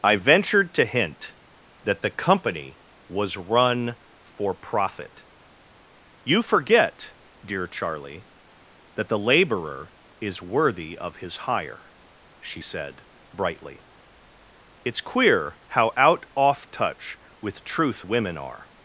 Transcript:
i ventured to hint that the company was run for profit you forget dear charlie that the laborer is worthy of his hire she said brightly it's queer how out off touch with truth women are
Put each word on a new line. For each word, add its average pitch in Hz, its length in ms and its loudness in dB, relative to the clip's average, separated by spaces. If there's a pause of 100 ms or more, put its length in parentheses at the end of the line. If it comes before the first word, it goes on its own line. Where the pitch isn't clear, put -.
i 107 120 6
ventured 170 600 4
to 135 100 4
hint 104 500 -4 (480)
that 101 180 -2
the 107 80 -2
company 87 720 -2 (280)
was 95 300 -4
run 120 600 2 (260)
for 98 320 -4
profit - 720 -6 (960)
you 170 180 2
forget 185 720 2 (300)
dear 95 240 -6
charlie 78 600 -8 (680)
that 110 140 -4
the 110 100 0
laborer 101 720 0 (280)
is 101 220 -6
worthy 90 560 -2
of 87 200 -10
his 90 200 -12 (100)
hire 87 460 -6 (460)
she - 220 -12
said 73 440 -10 (300)
brightly 78 500 -6 (1000)
it's 120 160 -2
queer 120 580 2 (100)
how 113 280 2
out 147 380 4
off 139 360 2
touch - 480 -4 (220)
with - 240 -8
truth 143 400 -2
women 95 360 -2
are 67 320 -14 (140)